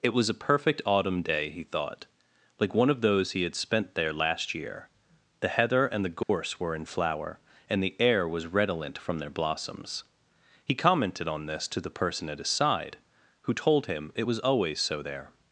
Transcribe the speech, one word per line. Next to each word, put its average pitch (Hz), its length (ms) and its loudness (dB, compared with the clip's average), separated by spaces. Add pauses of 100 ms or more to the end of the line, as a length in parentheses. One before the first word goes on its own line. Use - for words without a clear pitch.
It 120 140 2
was 113 140 4
a - 160 -6
perfect 147 380 2
autumn 95 380 2
day, 76 300 0
he 82 120 -10
thought, - 440 -6 (520)
like 101 140 0
one 123 160 6
of 135 120 2
those 101 300 4
he 92 120 0
had 85 120 -2
spent - 380 -2
there 80 200 0
last 78 420 -2
year; - 340 -10 (520)
the - 60 0
heather 127 380 2
and 104 180 -2
the 85 120 -4
gorse - 440 -2
were 85 140 -2
in 80 120 -6
flower, 80 540 -2 (300)
and 101 140 2
the 95 160 -2
air 113 280 4
was 82 200 -2
redolent 90 500 0
from 82 220 -4
their 71 100 -6
blossoms; - 760 -4 (640)
he - 80 0
commented 127 540 2
on 76 180 -4
this 78 220 -4
to - 120 -4
the 82 120 -6
person 87 380 -2
at 73 100 -6
his - 100 -6
side, 113 480 0 (440)
who - 120 -2
told 151 320 4
him 78 300 -4
it 113 120 0
was 113 140 0
always 104 420 0
so 73 220 -4
there. 69 300 -10 (200)